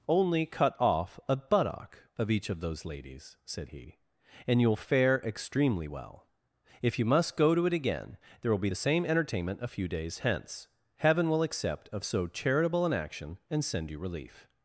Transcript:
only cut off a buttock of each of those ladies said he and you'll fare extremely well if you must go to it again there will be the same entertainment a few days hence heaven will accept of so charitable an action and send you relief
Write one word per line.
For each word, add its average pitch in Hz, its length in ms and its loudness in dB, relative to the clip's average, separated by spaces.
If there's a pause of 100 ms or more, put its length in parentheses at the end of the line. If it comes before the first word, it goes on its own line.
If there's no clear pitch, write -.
only 170 380 4
cut - 340 0
off 92 400 2 (100)
a 135 60 4
buttock - 800 -2
of 110 140 0
each 107 180 0
of 90 100 -4
those 82 260 -4
ladies 69 600 -12
said 73 240 -10
he 73 280 -16 (500)
and 123 120 4
you'll 117 160 6
fare 131 480 2
extremely 110 640 0
well 69 400 -12 (560)
if 120 160 0
you 120 60 0
must 139 320 2
go 160 180 4
to 170 120 2
it 175 80 2
again 87 420 -4 (240)
there 117 120 0
will 101 60 2
be 98 120 0
the 95 100 0
same 165 300 0
entertainment 117 560 -2
a 120 60 -6
few 92 200 -4
days 82 300 -6
hence - 500 -4 (280)
heaven 160 340 2
will 160 120 2
accept 98 480 -4
of 101 140 -6
so 90 240 -2
charitable 165 560 0
an 165 80 0
action 80 460 -6 (120)
and 151 140 0
send 80 260 -4
you 76 80 -8
relief 82 500 -8 (160)